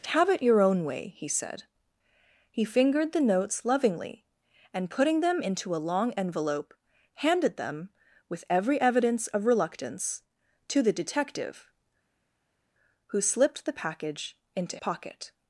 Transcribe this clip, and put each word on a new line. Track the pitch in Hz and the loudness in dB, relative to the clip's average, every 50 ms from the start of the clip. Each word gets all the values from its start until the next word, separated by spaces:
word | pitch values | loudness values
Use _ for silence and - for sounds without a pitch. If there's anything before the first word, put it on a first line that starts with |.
| - | -8
Have | - - 302 359 381 | 0 2 2 4 4
it | 381 - - | 2 2 4
your | 240 226 208 | 4 6 6
own | 196 190 190 180 160 | 6 6 4 2 0
way," | 143 127 - - - - | -2 -4 -6 -8 -12 -12
he | - 156 | -12 -8
said. | 147 - - - - - - - _ _ _ _ _ _ _ _ _ _ _ _ _ _ _ _ _ | -4 -4 -4 -4 -6 -10 -12 -14 _ _ _ _ _ _ _ _ _ _ _ _ _ _ _ _ _
He | _ 233 214 | _ -2 -2
fingered | 214 - 254 254 277 277 302 320 311 - | 2 4 4 4 4 4 2 0 0 2
the | 339 | 2
notes | 285 226 190 185 196 202 - - - | 4 4 4 2 2 -2 -6 -4 -2
lovingly, | 226 254 277 277 220 170 156 - - - _ _ _ _ _ _ _ _ _ _ _ - | -2 0 2 2 0 0 -2 -8 -12 -14 _ _ _ _ _ _ _ _ _ _ _ -6
and | 190 185 170 | -6 -6 -4
putting | - - 269 311 320 320 | 0 2 2 4 4 2
them | 320 349 359 349 | 2 2 0 0
into | - 196 190 - - 196 170 | -2 -2 -4 -4 -4 -4 -4
a | 160 156 | -4 -2
long | 165 175 185 226 247 - | -2 0 0 0 0 -2
envelope, | 196 190 180 170 175 151 151 147 147 - _ - _ _ _ _ _ _ _ _ | -2 -4 -2 -2 -2 -2 -2 -2 -4 -6 _ -18 _ _ _ _ _ _ _ _
handed | - - 302 359 359 320 240 - | -2 0 2 2 2 2 0 0
them, | - 120 120 147 151 170 190 _ _ _ _ _ _ _ | -2 -6 -6 -6 -8 -10 -14 _ _ _ _ _ _ _
with | _ 175 - - - | _ -12 -12 -2 0
every | 175 180 202 247 294 277 | 0 2 2 2 0 2
evidence | 262 254 240 247 233 233 240 226 - | 2 4 4 4 2 2 0 -2 -4
of | - - 208 202 | -4 -4 0 2
reluctance, | 240 247 214 165 160 - - - 120 - 180 - - - - _ _ _ _ _ _ _ _ _ | 4 4 4 2 0 -4 -10 -10 -10 -8 -6 -6 -8 -8 -10 _ _ _ _ _ _ _ _ _
to | - - 285 | 0 0 2
the | 240 214 170 | 2 2 0
detective, | 180 160 - - 294 285 277 - - 123 - - - - _ _ _ _ _ _ _ _ _ _ _ _ _ _ _ _ _ _ _ _ _ _ _ _ _ _ _ _ | 0 -4 -2 -2 -4 -4 -4 -6 -8 -8 -8 -10 -14 -20 _ _ _ _ _ _ _ _ _ _ _ _ _ _ _ _ _ _ _ _ _ _ _ _ _ _ _ _
who | _ - 202 | _ -4 -2
slipped | 196 - - 233 269 302 - - _ | -2 0 2 2 2 2 2 -6 _
the | - | -8
package | 277 - - 160 160 _ 156 156 147 - - - - _ _ _ _ | -8 -6 -8 -8 -6 _ -8 -8 -8 -8 -12 -14 -14 _ _ _ _
into | 190 180 170 - | -6 -6 -6 -8
pocket. | - - - 170 - - - - _ - - _ _ _ | -8 -6 -6 -6 -6 -10 -18 -16 _ -20 -20 _ _ _